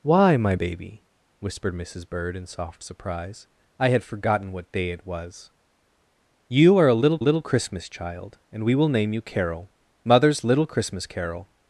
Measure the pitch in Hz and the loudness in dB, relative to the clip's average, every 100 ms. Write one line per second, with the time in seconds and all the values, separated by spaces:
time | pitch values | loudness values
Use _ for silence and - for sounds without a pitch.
0 | 143 175 196 139 107 90 87 90 92 107 | 4 6 6 6 2 0 -2 -6 -14 -18
1 | _ _ _ _ 101 - 101 90 87 92 | _ _ _ _ -10 -6 -6 -6 -10 -12
2 | 85 90 87 92 90 - 85 - - - | -10 -8 -8 -8 -14 -10 -12 -12 -20 -12
3 | 101 85 90 101 - _ _ _ 131 123 | -10 -8 -10 -16 -20 _ _ _ 2 2
4 | - 107 107 107 98 92 87 98 90 87 | -2 -4 0 0 -2 -10 -8 -4 -4 -6
5 | 92 85 87 - - _ _ _ _ _ | -10 -10 -10 -16 -20 _ _ _ _ _
6 | _ _ _ _ _ 127 165 196 147 117 | _ _ _ _ _ 4 6 6 4 4
7 | 147 160 123 160 - 123 - 90 - - | 2 2 0 0 0 -2 -2 -10 -12 -12
8 | 85 87 95 _ _ 110 110 135 156 120 | -10 -10 -16 _ _ -4 0 2 2 2
9 | 107 110 - 107 87 82 92 _ _ _ | 0 -4 -4 -4 -4 -6 -12 _ _ _
10 | 113 123 151 147 113 135 156 - - 95 | 4 6 6 2 0 0 0 -4 -6 -8
11 | - - 85 85 92 _ | -10 -8 -8 -8 -14 _